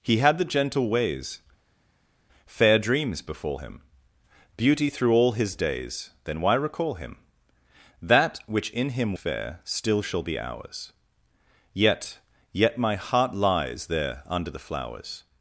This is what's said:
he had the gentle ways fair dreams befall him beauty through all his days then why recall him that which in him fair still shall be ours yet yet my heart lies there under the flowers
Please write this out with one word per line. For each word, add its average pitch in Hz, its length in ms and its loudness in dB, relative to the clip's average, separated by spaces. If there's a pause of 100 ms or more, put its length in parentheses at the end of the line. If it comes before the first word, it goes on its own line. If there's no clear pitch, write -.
he 113 160 4
had 147 200 6
the 180 80 0
gentle 139 440 0
ways 95 500 -2 (1040)
fair 110 320 6
dreams 113 440 -2
befall 73 380 -6
him 55 240 -14 (760)
beauty 143 320 2
through 117 240 2
all 120 200 6
his 107 220 -2
days 64 540 -4 (140)
then 78 180 -6
why 101 140 4
recall 147 400 -4
him 65 220 -14 (840)
that 123 460 2
which 107 240 -2
in 131 180 -4
him 117 240 -2
fair 67 520 -6
still 107 380 0
shall 87 200 -4
be 78 160 -4
ours - 540 -10 (800)
yet - 460 0 (340)
yet 107 260 2
my 110 180 0
heart 123 380 0
lies 87 520 0
there 71 400 -2
under 85 240 -2
the 73 80 -12
flowers 62 680 -10 (160)